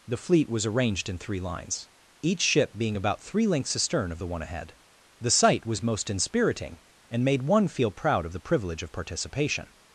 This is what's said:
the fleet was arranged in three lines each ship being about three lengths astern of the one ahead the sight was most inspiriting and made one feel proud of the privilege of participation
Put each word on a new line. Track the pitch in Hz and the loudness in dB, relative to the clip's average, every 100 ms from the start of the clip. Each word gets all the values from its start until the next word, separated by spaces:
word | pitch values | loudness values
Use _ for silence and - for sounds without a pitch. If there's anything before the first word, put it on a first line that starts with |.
| - | -6
the | 120 | -6
fleet | - 175 139 | 4 4 4
was | 113 | 0
arranged | 107 110 123 98 - | 0 2 2 0 -4
in | 90 | -8
three | - 95 | -4 -4
lines | 90 85 - - - _ _ _ | -4 -6 -6 -8 -10 _ _ _
each | 160 185 | -2 0
ship | - 156 127 | 2 4 2
being | 104 113 104 | 0 -2 0
about | 101 95 | 0 -2
three | - 202 | -2 0
lengths | 226 156 - | 2 0 -2
astern | - - 165 90 | -2 0 0 -2
of | 82 | -4
the | 90 | -6
one | 87 | -6
ahead | 78 85 80 - _ _ _ _ | -6 -8 -10 -18 _ _ _ _
the | 117 | 0
sight | - 226 131 113 | 4 6 4 0
was | 110 | -2
most | 113 107 - | -2 -2 -2
inspiriting | 98 - 233 202 - 73 82 - _ _ | -2 0 2 2 0 -8 -14 -20 _ _
and | 117 135 | 0 2
made | 139 | 2
one | 135 214 185 | 4 4 4
feel | - 113 | 2 0
proud | - 156 113 | 2 0 2
of | 82 | 0
the | 87 - | -8 0
privilege | 160 92 82 | 0 0 -6
of | 87 | -6
participation | - 85 87 - 131 147 - - - _ | -8 -8 -8 -6 -2 -2 -2 -8 -20 _